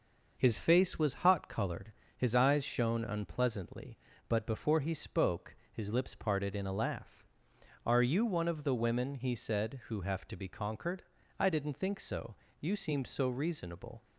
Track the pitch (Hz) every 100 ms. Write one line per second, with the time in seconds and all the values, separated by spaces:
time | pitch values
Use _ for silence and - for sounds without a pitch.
0 | _ _ _ _ 127 - - 170 190 -
1 | 151 - 180 180 - - 98 87 98 -
2 | _ _ 123 123 131 147 - - 117 117
3 | 113 104 104 - 123 110 87 - - 113
4 | _ - _ 117 110 107 - 156 143 160
5 | - 170 123 85 - - _ - 101 117
6 | 127 - - 98 98 101 98 98 127 -
7 | 104 - - _ _ _ - - - 120
8 | 123 170 233 175 170 156 143 123 117 120
9 | 131 139 127 120 - 104 113 131 - 107
10 | 92 95 - 90 95 - 107 110 170 185
11 | - _ _ - 190 156 147 135 190 196
12 | - 92 - - _ _ 151 202 - 143
13 | 127 - 127 123 160 165 85 85 - 113
14 | _